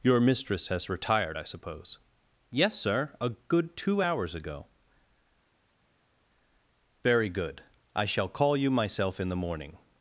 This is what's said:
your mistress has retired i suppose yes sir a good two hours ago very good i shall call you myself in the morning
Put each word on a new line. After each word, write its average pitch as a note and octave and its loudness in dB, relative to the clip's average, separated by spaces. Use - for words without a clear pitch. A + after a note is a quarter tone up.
your B2+ 6
mistress A#2+ 2
has F2+ -2
retired F2+ 0
i D#2+ -6
suppose - -12
yes E3 0
sir A#2+ -2
a B2 -2
good E3 -2
two G3+ 0
hours B2 -2
ago D#2 -10
very A#2+ 4
good F2 -4
i G#2+ 0
shall G2+ 0
call C#3+ 2
you C#3 2
myself G#2 0
in F#2 -2
the F2+ -2
morning E2 -6